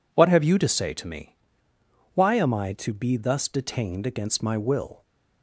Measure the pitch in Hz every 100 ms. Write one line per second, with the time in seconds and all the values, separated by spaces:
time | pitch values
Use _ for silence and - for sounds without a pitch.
0 | _ - 170 175 151 190 147 - 87 -
1 | 87 78 71 _ _ _ _ _ _ _
2 | _ - 190 233 147 110 98 101 - 104
3 | 123 123 120 139 - 139 131 - 104 90
4 | 120 - 104 - 110 110 107 139 - -
5 | _ _ _ _